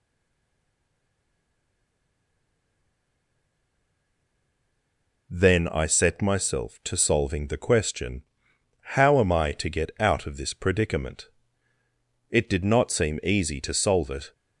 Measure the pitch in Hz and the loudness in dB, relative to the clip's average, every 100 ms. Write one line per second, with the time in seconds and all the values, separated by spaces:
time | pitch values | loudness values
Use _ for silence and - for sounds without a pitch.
0 | _ _ _ _ _ _ _ _ _ _ | _ _ _ _ _ _ _ _ _ _
1 | _ _ _ _ _ _ _ _ _ _ | _ _ _ _ _ _ _ _ _ _
2 | _ _ _ _ _ _ _ _ _ _ | _ _ _ _ _ _ _ _ _ _
3 | _ _ _ _ _ _ _ _ _ _ | _ _ _ _ _ _ _ _ _ _
4 | _ _ _ _ _ _ _ _ _ _ | _ _ _ _ _ _ _ _ _ _
5 | _ _ _ 87 92 90 85 - 78 - | _ _ _ 2 4 6 2 0 0 2
6 | 87 - 101 98 - 67 57 - - 90 | 2 2 -2 0 -2 -4 -8 -12 -8 -2
7 | - 76 71 73 73 71 - 120 - - | 2 2 2 -4 -6 -8 0 0 0 -8
8 | 62 64 _ _ _ _ _ _ - - | -10 -10 _ _ _ _ _ _ -6 2
9 | 139 143 101 85 76 - - 76 78 - | 4 6 4 2 0 -4 -6 -4 -6 0
10 | 107 76 - 69 67 - 95 95 110 80 | 0 0 -4 -10 -10 -4 -2 -2 -2 -2
11 | 65 - - _ _ _ _ _ _ _ | -6 -12 -20 _ _ _ _ _ _ _
12 | _ _ _ 120 - 95 98 117 - - | _ _ _ -2 0 0 2 2 2 0
13 | 78 78 87 101 80 69 - 71 107 92 | -2 -2 -2 0 -2 -6 -6 -2 0 0
14 | 71 69 - _ _ _ | -2 -8 -12 _ _ _